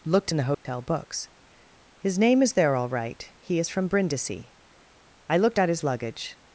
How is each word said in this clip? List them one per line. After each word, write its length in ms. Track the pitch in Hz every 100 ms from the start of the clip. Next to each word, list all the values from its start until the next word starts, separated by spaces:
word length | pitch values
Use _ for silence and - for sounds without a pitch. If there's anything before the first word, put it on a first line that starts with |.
Looked 300 | 160 190 -
in 60 | 160
the 60 |
hotel 380 | 127 143 - 123
books. 480 | 123 135 - - - - - - - - _ _
His 180 | 196 185
name 240 | 226 254
is 120 | 262
there 220 | - 151
all 140 | 131 123
right. 400 | 127 113 135 - _
He 200 | - 170
is 80 | 165
from 220 | - 185
Brindisi, 600 | 196 185 139 - 90 - _ _ _ _ _ _ _ -
I 80 | 170
looked 220 | 226 220
at 120 | 180
his 140 | 170
luggage. 520 | 147 123 117 - - - _